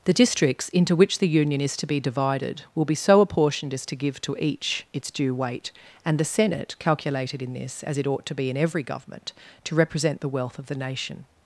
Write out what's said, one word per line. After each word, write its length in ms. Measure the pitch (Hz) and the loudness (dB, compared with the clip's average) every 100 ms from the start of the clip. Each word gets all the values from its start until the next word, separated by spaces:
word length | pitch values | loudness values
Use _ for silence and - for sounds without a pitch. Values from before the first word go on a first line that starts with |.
The 80 | - | 2
districts, 540 | 180 247 - 143 127 - | 4 4 4 0 0 0
into 260 | 180 175 | 2 4
which 240 | 165 202 - | 6 4 4
the 80 | 185 | 2
Union 340 | 156 151 143 | 4 2 0
is 160 | 139 - | -2 -4
to 80 | |
be 140 | 151 143 | -2 -2
divided; 640 | 135 120 135 135 127 - - | -2 0 0 0 -4 -8 -8
will 120 | - | -2
be 100 | 151 | 0
so 260 | 156 - 202 | 0 6 8
apportioned 500 | 202 - 147 - 143 | 8 4 2 2 -6
as 140 | 131 | -8
to 100 | - | -8
give 240 | 131 139 131 | -4 -4 -4
to 140 | - 139 | -8 -2
each 480 | 156 - - - - | -2 -2 -6 -6 -6
its 180 | 143 - | -10 -8
due 240 | - 135 | -2 -2
weight, 360 | 127 127 123 - - - - | 0 -4 -6 -12 -18 -20 -8
and 140 | 165 151 | -2 0
the 80 | |
Senate, 500 | 156 - 214 156 - - | 0 2 2 0 -8 -4
calculated 600 | 170 151 151 135 131 139 | 0 0 0 -4 -4 -8
in 140 | 127 | -8
this, 300 | 127 131 - | -8 -10 -10
as 160 | - 143 | -6 -4
it 80 | 139 | -2
ought 180 | 135 | -4
to 100 | - | -6
be 140 | 143 131 | -4 -4
in 80 | 131 | 0
every 240 | 165 160 | 0 0
government, 500 | 123 139 - - - - - - | -6 -10 -10 -16 -16 -18 -20 -16
to 120 | - | -2
represent 460 | 160 160 160 151 139 | 2 2 2 0 0
the 120 | 143 | -4
wealth 240 | 135 127 - | -4 -4 -8
of 80 | |
the 160 | 135 135 | -8 -6
nation. 440 | 131 131 - - - _ | -6 -6 -8 -12 -18 _